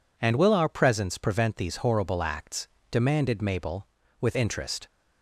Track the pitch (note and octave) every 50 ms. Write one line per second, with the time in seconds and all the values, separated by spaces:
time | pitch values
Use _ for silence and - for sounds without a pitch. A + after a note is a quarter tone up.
0 | _ _ _ _ A#2+ A2+ A2+ B2+ F3 G#3 A3 F3+ D#3+ D3+ _ - D#3 C3+ A2+ G#2
1 | G#2 F2+ - - - A#2 G2 A#2 A2+ A2 - - G2 E2+ - - - B2 A2+ G#2+
2 | G2 E2+ F#2 F2 E2+ D#2+ D2+ D2+ - - - - - _ _ _ _ _ - A#2+
3 | A#2 C3+ D3 D#3 C#3 B2 A#2 F#2+ G#2+ G2+ F#2+ F2+ - D#2+ E2 G2 - _ _ _
4 | _ _ _ _ - A#2 - C3 A#2 F#2+ - - C#2 - - - - _ _ _
5 | _ _ _ _